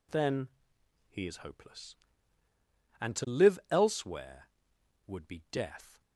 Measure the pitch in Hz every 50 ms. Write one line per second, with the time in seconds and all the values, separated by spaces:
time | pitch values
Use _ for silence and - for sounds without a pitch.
0 | _ _ - 156 151 139 135 135 131 127 _ _ _ _ _ _ _ _ _ _
1 | _ _ _ 104 95 87 82 - - 76 69 - - - - - - - - _
2 | _ _ _ _ _ _ _ _ _ _ _ _ _ _ _ _ _ _ _ -
3 | 113 113 107 - 147 123 120 139 185 202 185 180 - _ 156 175 208 220 208 -
4 | - 98 87 71 65 65 65 - - _ _ _ _ _ _ _ _ _ _ _
5 | _ - 95 90 78 - 90 82 - _ - 131 110 - - - - - - -
6 | _ _ _